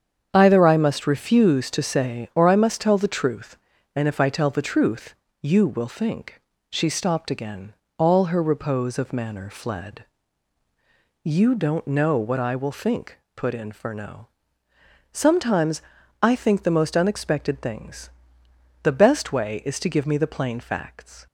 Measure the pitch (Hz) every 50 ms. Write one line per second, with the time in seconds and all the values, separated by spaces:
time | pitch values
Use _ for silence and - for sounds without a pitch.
0 | _ _ _ _ _ _ - 190 196 196 196 190 180 160 160 156 151 147 139 -
1 | - 147 143 - - - 233 240 226 185 143 131 127 - - - - - - 147
2 | 127 127 117 120 117 - _ 165 170 175 190 208 220 226 - - - 214 208 196
3 | 202 196 - - - 131 113 104 - - - _ _ _ _ _ _ _ _ 143
4 | 147 151 139 - 139 135 - - 151 143 131 147 135 - - 311 262 135 110 -
5 | - - - _ _ _ _ _ - 143 170 208 208 143 - 120 117 120 - -
6 | 220 226 - - - - - _ _ _ _ _ _ _ - - - 156 - -
7 | - 180 165 160 _ - 139 - 117 107 104 92 95 107 _ _ _ _ _ -
8 | 160 170 180 190 190 165 170 175 160 156 147 - - 147 135 127 123 127 120 -
9 | 131 - - 123 113 113 107 95 92 104 - - - 120 107 90 92 101 - -
10 | - _ _ _ _ _ _ _ _ _ _ _ _ _ _ _ _ _ _ _
11 | _ _ _ _ _ 156 147 175 214 247 262 214 165 147 156 165 - 143 139 143
12 | 147 160 156 120 107 110 127 127 123 123 127 131 135 143 131 - - - 120 92
13 | - - - _ _ _ _ - - 123 117 117 110 107 104 _ - 117 110 104
14 | 104 101 90 101 110 _ _ _ _ _ _ _ _ _ _ _ _ _ _ _
15 | _ _ _ - - 294 330 370 - 240 214 175 156 156 160 - _ - _ _
16 | _ _ _ _ - 226 254 - - 226 202 190 - 180 165 160 156 156 - 170
17 | 175 202 208 - - - 156 139 - - 139 - - 127 107 110 - - - -
18 | - - - _ _ _ _ _ _ _ _ _ _ _ _ _ - 156 135 135
19 | 196 240 294 294 - - 151 127 107 107 110 - - 143 135 - - 185 - 151
20 | 127 151 147 143 156 - - - 135 127 117 117 - - 104 - 73 - _ -
21 | - - - - - _